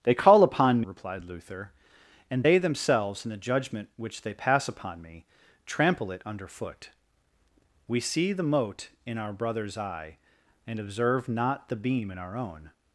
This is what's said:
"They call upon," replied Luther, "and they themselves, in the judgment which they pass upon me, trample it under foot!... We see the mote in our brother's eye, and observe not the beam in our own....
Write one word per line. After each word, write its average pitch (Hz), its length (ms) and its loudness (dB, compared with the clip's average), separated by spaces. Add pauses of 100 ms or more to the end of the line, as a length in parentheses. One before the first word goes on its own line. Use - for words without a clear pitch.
"They 123 120 4
call 202 280 10
upon," 127 400 4
replied 92 400 -10
Luther, 90 480 -12 (580)
"and 127 140 0
they 165 160 6
themselves, 127 680 0
in 117 40 -6
the 107 80 -8
judgment 123 600 -4
which 113 240 -10
they 107 120 -6
pass 135 340 0
upon 90 340 -12
me, 82 240 -18 (400)
trample 147 460 0
it 90 140 -10
under 101 220 -8
foot!... - 440 -12 (960)
We 120 120 0
see 175 320 0
the 185 120 -2
mote 143 460 -2 (160)
in 113 120 -8
our 107 160 -6
brother's 110 440 -4
eye, 85 400 -8 (480)
and 113 140 -8
observe 120 480 0
not 120 420 -2
the 123 60 -2
beam 113 340 -2
in 92 80 -10
our 90 180 -10
own.... 80 360 -10 (240)